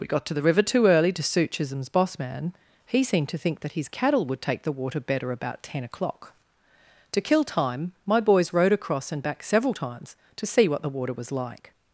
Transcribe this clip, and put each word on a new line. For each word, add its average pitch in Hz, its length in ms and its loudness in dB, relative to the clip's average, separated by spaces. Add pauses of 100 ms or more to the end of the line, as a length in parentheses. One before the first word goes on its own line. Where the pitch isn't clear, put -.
"We - 60 -12
got 147 180 -2
to - 80 -6
the 147 80 -2
river 165 220 4
too 233 240 4
early 175 260 6
to 170 80 -6
suit 165 300 0
Chisholm's 135 360 -6
boss 185 300 0
man. 147 380 -6 (320)
He 262 160 2
seemed 165 260 0
to - 80 -6
think 160 220 -2
that 143 140 -8
his 156 140 -4
cattle 262 380 0
would 131 160 -4
take - 220 -2
the 156 80 -2
water 131 280 -4
better 131 320 -4
about 123 300 -8
ten 139 220 -8
o'clock. - 500 -8 (800)
To 202 100 0
kill 302 220 4
time 147 500 -2 (100)
my 214 160 2
boys 202 320 4
rode 180 220 4
across 151 380 -4
and 147 100 -6
back 147 220 -6
several 226 320 0
times - 420 -10 (220)
to - 80 -6
see 214 240 4
what 143 120 -2
the 139 140 -6
water 127 160 -2
was 120 200 -8
like. 123 420 -8 (200)